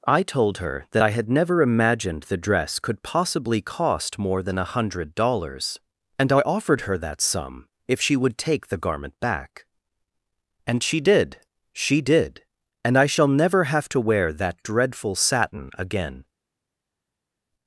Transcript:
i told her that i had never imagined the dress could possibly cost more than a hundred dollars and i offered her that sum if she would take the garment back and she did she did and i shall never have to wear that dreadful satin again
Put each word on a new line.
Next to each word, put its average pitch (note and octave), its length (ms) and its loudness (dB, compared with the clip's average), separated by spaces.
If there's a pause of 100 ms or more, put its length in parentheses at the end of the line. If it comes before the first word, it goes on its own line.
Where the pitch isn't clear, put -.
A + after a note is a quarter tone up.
i D3+ 160 4
told G#2+ 340 0
her C#2 340 -6
that A2+ 120 4
i G#2+ 100 4
had A2 180 -4
never E3+ 320 2
imagined A2+ 600 2
the G2 140 -4
dress E2+ 420 0
could - 240 -6
possibly A#2 580 -2
cost - 560 -2
more F#2+ 240 0
than F#2 160 -4
a F#2 140 -2
hundred F2+ 420 -4
dollars F#2 640 -2 (400)
and C3+ 140 2
i C#3 100 6
offered D#3+ 400 0
her G2 180 -4
that D#2 220 -8
sum C2 460 -4 (220)
if B2+ 100 0
she - 160 0
would B2+ 220 0
take D#3 300 -2
the G2+ 100 -4
garment D2 420 -6
back G2 460 -6 (1000)
and A#2+ 180 -2
she D#3+ 180 -2
did C#3 380 2 (340)
she - 280 0
did B2+ 420 2 (420)
and B2 120 4
i C#3+ 100 6
shall D3 200 4
never E3 380 4
have D3 240 -2
to C3 120 0
wear G#2 300 2
that F2 320 -4
dreadful A2 540 -2
satin C#2+ 600 -2
again E2+ 480 -6 (1400)